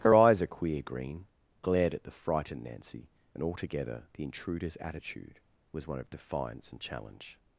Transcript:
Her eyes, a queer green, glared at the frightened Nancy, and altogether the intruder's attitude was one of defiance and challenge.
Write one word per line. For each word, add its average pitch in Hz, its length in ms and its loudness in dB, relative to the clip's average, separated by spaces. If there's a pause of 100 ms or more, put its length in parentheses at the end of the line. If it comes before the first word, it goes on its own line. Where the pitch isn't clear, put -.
Her 110 140 10
eyes, 110 260 10
a 85 60 2
queer 78 360 -4
green, 67 460 -8 (340)
glared 90 320 4
at - 100 -8
the - 60 -12
frightened 76 540 -2
Nancy, 58 460 -14 (240)
and - 80 -6
altogether 71 720 -4
the 78 100 -8
intruder's 85 540 -6
attitude - 640 -12 (320)
was 78 140 -8
one 71 140 -6
of 64 100 -12
defiance - 600 -6
and - 80 -16
challenge. 52 600 -12 (180)